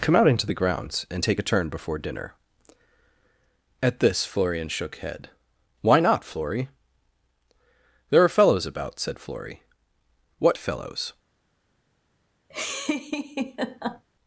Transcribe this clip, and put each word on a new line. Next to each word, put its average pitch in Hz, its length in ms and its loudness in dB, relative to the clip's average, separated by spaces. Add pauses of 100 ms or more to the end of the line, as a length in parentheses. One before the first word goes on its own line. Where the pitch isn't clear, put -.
"Come 160 140 4
out 214 120 6
into 113 200 2
the 101 60 -4
grounds, - 580 -2
and 92 120 -2
take 98 200 0
a - 40 -6
turn 90 260 0
before - 280 -6
dinner." 69 380 -8 (1500)
At 127 180 0
this 104 260 4
Florian 85 440 -2
shook - 280 -6
head. - 340 -10 (500)
"Why 117 180 6
not, 180 240 2
Flory." 90 460 -6 (1400)
"There 226 120 8
are 262 60 6
fellows 135 380 6
about," 71 320 -8
said - 200 -6
Flory. 57 440 -12 (760)
"What 160 180 4
fellows?" - 560 -8 (3250)